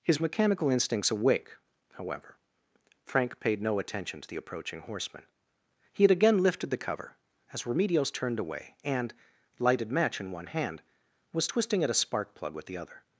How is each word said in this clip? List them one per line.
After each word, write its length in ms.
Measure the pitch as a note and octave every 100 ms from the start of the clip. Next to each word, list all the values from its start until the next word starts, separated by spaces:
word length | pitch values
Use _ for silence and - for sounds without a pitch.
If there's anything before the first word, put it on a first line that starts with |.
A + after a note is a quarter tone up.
His 160 | - D3+
mechanical 520 | D#3+ - G#3+ F#3+ D3
instincts 400 | B2+ - G#2+ -
awake, 400 | G#2+ A#2+ G#2 - - _ _ _ -
however, 380 | F2+ D2 - - _ _ _ _ _ _
Frank 340 | - C3+ B2 -
paid 220 | B2 G#2
no 180 | A2 G2+
attention 440 | F2+ G#2 F2 D#2
to 60 | -
the 100 | E2
approaching 420 | - E2+ - D#2+
horseman. 440 | F#2+ G2+ - D2+ - _ _ _ _ _ _
He 120 | -
had 60 | G3+
again 280 | F3 G#3+ G#3
lifted 320 | F#3 - C#3
the 80 | C3
cover, 380 | - D#2 - _ _ _ _
as 140 | - A#2+
Remedios 440 | C3 G3+ E3 C3+
turned 300 | - B2+ A2+
away, 360 | E2+ D2 - _
and, 300 | C#3+ C3 A#2+ - _ _ _ _
lighted 320 | B2 B2+ A2
match 300 | C#3+ C#3+ -
in 100 | F#2+
one 160 | F2 E2+
hand, 360 | D#3+ A#2 D#2+ _ _ _ _ _
was 160 | D#3+ -
twisting 360 | B3 A3 G3
at 80 | C#3
a 100 | A2+
spark 340 | - A2+ G2+
plug 200 | - D2+
with 120 | D#2 D#2+
the 120 | F2+
other. 260 | E2 - _